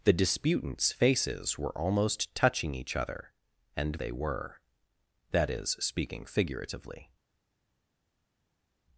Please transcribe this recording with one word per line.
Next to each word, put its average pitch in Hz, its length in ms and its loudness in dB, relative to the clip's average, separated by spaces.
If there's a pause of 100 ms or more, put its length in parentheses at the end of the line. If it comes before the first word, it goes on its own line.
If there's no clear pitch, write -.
The 101 100 6
disputants' - 760 0
faces 123 680 0
were - 180 -2
almost 101 560 0
touching 87 400 2
each 65 220 -6
other, - 380 -4 (420)
and 76 200 0
they 58 160 -4
were 65 480 -4 (720)
that 80 180 4
is, 53 300 -4
speaking - 460 -4
figuratively. - 840 -4 (1900)